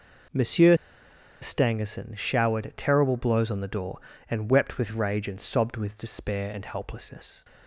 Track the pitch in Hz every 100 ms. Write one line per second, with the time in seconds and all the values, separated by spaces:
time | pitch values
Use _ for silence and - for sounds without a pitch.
0 | - - - 135 120 - 170 170 - -
1 | - - - - - - 123 110 107 -
2 | 104 104 - 123 117 110 113 - - 143
3 | 135 123 120 113 110 101 98 104 92 -
4 | - - - 113 107 131 - - 107 110
5 | 104 104 101 92 - 127 113 113 104 -
6 | 113 - - 101 101 107 - 98 - 113
7 | - - - - - -